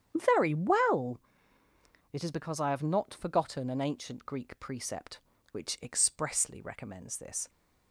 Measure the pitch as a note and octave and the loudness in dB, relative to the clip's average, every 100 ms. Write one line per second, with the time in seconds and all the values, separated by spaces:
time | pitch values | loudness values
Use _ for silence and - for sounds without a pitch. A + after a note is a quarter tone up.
0 | _ E4 - A#4+ D#3+ D3+ F#3+ G4+ B4 F3 | _ 2 6 6 6 2 4 6 6 4
1 | B2 A#2+ _ _ _ _ _ _ _ _ | 0 -6 _ _ _ _ _ _ _ _
2 | _ C#3+ E3+ D#3 - D#3 D3 C#3 D3+ F#3+ | _ -6 -4 -4 -6 -2 0 2 2 0
3 | - - E3+ E3 D#3 - B2+ C3 C#3+ C#3+ | 0 -8 0 2 2 -4 -2 0 0 -2
4 | - B2+ - C#3 - - - B2+ - F#2 | -8 -10 -6 -8 -8 -14 -10 -8 -6 -8
5 | - - _ _ _ G#2 - - - - | -8 -18 _ _ _ -8 -6 -8 -4 2
6 | - - D3 - - - G#2 - G#2+ F#2 | 2 2 -2 0 0 -2 -12 -10 -12 -12
7 | - - - - - _ _ _ _ | -10 -10 -6 -8 -8 _ _ _ _